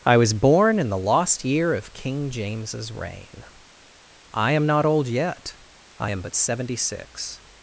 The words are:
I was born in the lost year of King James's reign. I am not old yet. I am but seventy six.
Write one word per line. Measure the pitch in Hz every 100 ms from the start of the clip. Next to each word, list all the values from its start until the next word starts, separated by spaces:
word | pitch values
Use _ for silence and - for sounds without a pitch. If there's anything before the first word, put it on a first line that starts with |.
I | - 120
was | 113
born | 107 135 165 220 220
in | 127
the | 95
lost | 95 135 180 -
year | 131 147 170
of | 110 -
King | - 131 139 143
James's | 120 101 113 110 113 110
reign. | 107 87 92 92 - - - - - - - - - -
I | 110 110
am | 151
not | 151 151
old | 151 156 131
yet. | 120 175 - - - - - - -
I | 107
am | 98
but | 87
seventy | - - 117 123 120
six. | - 92 85 - - - - -